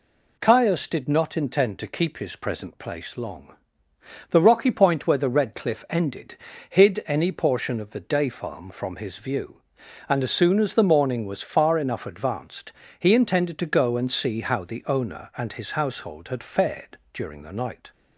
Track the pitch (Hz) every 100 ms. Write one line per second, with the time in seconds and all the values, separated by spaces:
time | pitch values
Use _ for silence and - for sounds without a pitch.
0 | _ _ _ _ - 247 233 175 - 165
1 | 127 147 156 - 139 - 120 95 107 -
2 | 170 - 95 - 107 87 92 _ - 85
3 | - - 113 80 71 - _ _ _ _
4 | - - - 170 175 233 262 - 185 165
5 | - 139 131 131 123 - - 110 - 170
6 | 160 - - - - - - - 202 196
7 | - 151 180 165 156 127 - 117 104 104
8 | - 147 143 - 82 73 92 - 98 87
9 | 101 - 131 135 69 - _ _ - -
10 | - 139 127 - 175 202 214 - 196 151
11 | 135 120 101 101 - - 156 165 135 117
12 | - 90 127 95 - - - _ - -
13 | 175 233 240 180 175 160 160 165 123 120
14 | 127 - 127 110 107 120 90 117 - 135
15 | 117 76 - - 120 - 107 - 143 -
16 | - 78 87 127 - - 185 - - -
17 | _ - 85 73 73 98 123 - - _
18 | _